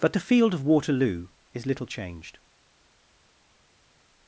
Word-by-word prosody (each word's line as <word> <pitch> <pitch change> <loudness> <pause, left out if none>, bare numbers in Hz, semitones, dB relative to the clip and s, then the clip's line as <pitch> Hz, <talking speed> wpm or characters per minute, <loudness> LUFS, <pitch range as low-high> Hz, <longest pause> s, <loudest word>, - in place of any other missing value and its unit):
But 160 - +2
the 200 - +1
field 230 0 +4
of 140 -5 -6
Waterloo 135 - +1 0.3
is 120 +1 -9
little 135 -1 -3
changed. 85 -7 -12
135 Hz, 110 wpm, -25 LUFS, 115-160 Hz, 0.3 s, field